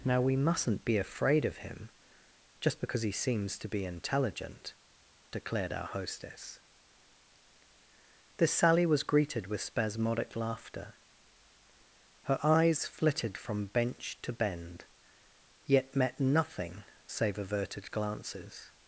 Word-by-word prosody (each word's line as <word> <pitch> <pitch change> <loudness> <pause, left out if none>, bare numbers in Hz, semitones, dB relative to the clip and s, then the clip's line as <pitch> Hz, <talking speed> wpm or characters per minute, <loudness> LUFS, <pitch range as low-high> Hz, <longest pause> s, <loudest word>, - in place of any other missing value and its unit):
"Now 125 -1 +3
we 130 +1 +3
mustn't 135 - +2
be 115 -2 +2
afraid 135 +10 +2
of - - -2
him, - - -12 0.7
just - - 0
because 120 - -2
he 110 -2 0
seems 105 -2 -1
to - - -7
be 100 -2 -3
intelligent," 100 +7 -3 0.6
declared - - -3
our - - -4
hostess. - - -8 1.8
This - - +4
sally 170 +1 +6
was 150 -2 +4
greeted 145 -9 +2
with 105 0 -4
spasmodic 115 +1 -1
laughter. 115 0 -6 1.3
Her 135 - +1
eyes 160 +1 +5
flitted 145 - 0
from 105 -2 -4
bench 120 +4 -2
to - - -4
bend, 85 -7 -4 0.8
yet 135 0 +3
met 130 0 +1
nothing 130 - +1 0.2
save 105 -3 -1
averted 100 0 -4
glances. 105 0 -6
115 Hz, 120 wpm, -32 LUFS, 105-140 Hz, 1.8 s, sally